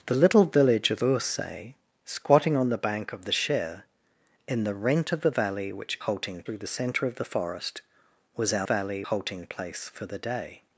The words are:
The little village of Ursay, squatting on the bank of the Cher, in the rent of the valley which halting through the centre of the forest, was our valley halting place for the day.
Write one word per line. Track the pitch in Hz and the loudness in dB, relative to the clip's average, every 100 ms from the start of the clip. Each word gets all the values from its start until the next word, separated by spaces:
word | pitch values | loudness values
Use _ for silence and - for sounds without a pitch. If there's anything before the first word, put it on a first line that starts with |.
| - | 0
The | 127 | 4
little | 175 220 | 8 8
village | 180 143 139 110 - | 6 6 6 4 2
of | 110 | 0
Ursay, | 123 131 - - 90 85 107 - _ _ | 2 2 -2 -6 -6 -10 -12 -18 _ _
squatting | - - - 147 160 143 | -14 -12 6 6 6 2
on | 127 | 2
the | 113 | 0
bank | 107 104 117 | -2 -2 -6
of | 101 | -8
the | 95 | -4
Cher, | - - 135 82 90 - _ _ _ _ _ - | -2 0 -2 -2 -8 -18 _ _ _ _ _ -4
in | 120 | -2
the | 104 | -2
rent | 101 113 156 156 | 0 2 2 0
of | 160 | 0
the | 160 | 0
valley | 127 101 98 98 | 2 -2 -2 -6
which | 98 - - | -8 -10 -6
halting | - 98 - 87 | -4 -4 -6 -10
through | - 107 | -10 -8
the | 101 | -8
centre | - 123 123 131 | -4 -4 -2 -4
of | 117 | -4
the | |
forest, | - 110 87 90 - - _ _ _ _ _ - | -4 -2 -2 -6 -8 -12 _ _ _ _ _ -4
was | 110 | -2
our | 104 | 0
valley | 98 107 98 98 | 0 0 0 -6
halting | 98 104 - 95 85 | -4 -4 -4 -10 -10
place | - 90 - - | -8 -8 -10 -14
for | - | -10
the | 98 98 | -10 -8
day. | 113 123 80 - _ | -6 -6 -8 -14 _